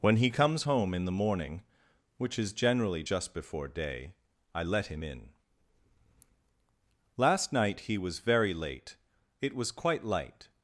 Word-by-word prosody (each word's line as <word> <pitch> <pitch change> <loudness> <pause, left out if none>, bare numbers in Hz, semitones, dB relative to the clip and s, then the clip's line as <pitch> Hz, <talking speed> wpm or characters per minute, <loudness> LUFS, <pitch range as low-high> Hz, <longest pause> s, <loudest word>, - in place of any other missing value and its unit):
'When 105 +2 +7
he 125 +2 +5
comes 145 +5 +4
home 125 -11 +2
in 90 0 -2
the 90 - -2
morning, 95 -4 -1 0.6
which 125 -1 -3
is 105 -3 -1
generally 110 -8 +2
just - - -2
before 75 -3 -7
day, 70 -3 -7 0.4
I 85 - -2
let 105 +4 0
him 80 -2 -8
in. 70 -6 -10 1.9
Last - - +4
night 100 -3 +2
he 110 - -2
was 90 -3 -4
very 115 -1 +4
late, 80 -6 -8 0.4
it 135 0 -2
was 120 -2 -1
quite 170 +6 0
light. 110 -3 -4
100 Hz, 150 wpm, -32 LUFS, 85-120 Hz, 1.9 s, When